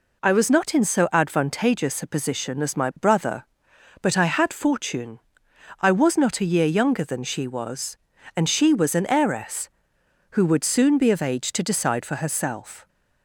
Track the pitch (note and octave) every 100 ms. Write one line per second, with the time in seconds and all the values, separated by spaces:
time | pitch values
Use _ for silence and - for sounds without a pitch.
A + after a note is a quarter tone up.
0 | _ _ G3 G3 A3+ D4 - D4+ G#3+ -
1 | F3 E3 D#3 D#3 C#3 - A#3 A#3+ C#3+ -
2 | C#3+ D3 D3+ C3 - C3 D3 - B2+ -
3 | G3 G#3+ B2+ A#2 _ _ _ _ - -
4 | F#3+ F#3+ E3+ - A3+ - D4 C4 - C3
5 | A#2 A2+ _ _ _ _ - - F#3+ F#3+
6 | D#4+ E4 C4 - F#3 E3+ D#3 F3 C4 B3+
7 | D3 B2+ B2+ - B2+ B2 A#2 C3 - -
8 | _ _ - - D#3+ - D#4 C4 D3+ E3+
9 | G3 C#4 C4+ A#2 A2 - - _ _ _
10 | _ _ _ - F3 D#3 - - C4+ C#4+
11 | B3+ G3 C#3+ B2+ - - F#3 - C#3 A#2
12 | - C#3+ D#3 - D3 A2 - - _ _
13 | _ _